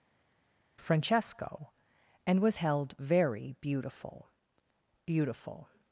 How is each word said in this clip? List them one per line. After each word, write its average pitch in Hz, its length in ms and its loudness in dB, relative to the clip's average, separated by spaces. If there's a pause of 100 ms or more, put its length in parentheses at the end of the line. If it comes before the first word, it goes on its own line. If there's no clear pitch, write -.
(800)
Francesco, - 920 -2 (540)
and 185 140 4
was 214 180 2
held 147 440 0
very 135 640 0
beautiful - 680 -6 (760)
beautiful. 151 640 -2 (220)